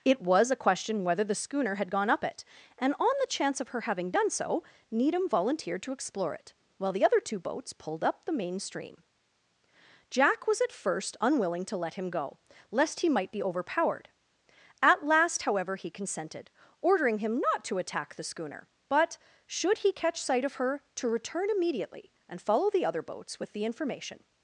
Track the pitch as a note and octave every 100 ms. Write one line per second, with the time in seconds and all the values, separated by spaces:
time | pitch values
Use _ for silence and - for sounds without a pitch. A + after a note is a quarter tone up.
0 | C4 C4 F3+ F#3 A#3+ C4 G#3 F3+ - A3
1 | F3 E3+ G#3 G3+ - C#4+ A3+ G3 F#3 G3
2 | G3+ C#4+ - - - - - - C4 -
3 | G#4 C5+ B4+ - C#4 C4+ A#3+ A#3+ A#3 F3+
4 | F3+ F#4 A4 - - D#4 - _ _ A3+
5 | C#4 F4 F#4 G3+ G3+ D4+ - F3+ C4 C4
6 | - G3+ E3+ - - _ _ _ F#3+ F#3+
7 | D#4+ A#4 - G#3 D#3 - - - - D#3+
8 | C#4+ - - D4+ F3 F#3 - E3+ - -
9 | _ _ _ _ _ _ _ _ - -
10 | _ B3 C#4+ A4 - G#4 B4 - G3+ F3
11 | - - A#3 D4+ F3+ F3 F#3 G3 E3 F3+
12 | F#3 E3 C#3 - _ - _ A3+ D#4+ -
13 | F4 A#3+ F#3+ G#3 F#3 F3 F3 - D4 C#3
14 | - _ _ _ _ _ - _ C#4+ F4+
15 | D4 D#4 E4+ - C4+ G3+ F3+ F#3+ F3+ -
16 | G3+ - D#3+ - - _ - _ E4 F#4+
17 | C4+ G#3+ G#3+ A#3+ C5+ D5 - F#3+ E3+ F3
18 | D3 - D#3+ - D3+ B2+ _ _ _ C#4+
19 | E4 - _ _ _ - E4+ A4 G4+ -
20 | E4 E4+ - B3+ C4+ - B3+ C#4+ _ -
21 | A#3+ A3+ - E4 G4+ G#4+ E4+ B3+ D#3+ -
22 | - _ - E3+ - A3 G4+ G4 E3 E3+
23 | - - - - A3+ G#3 A3 A3+ D4 D3+
24 | - - _ _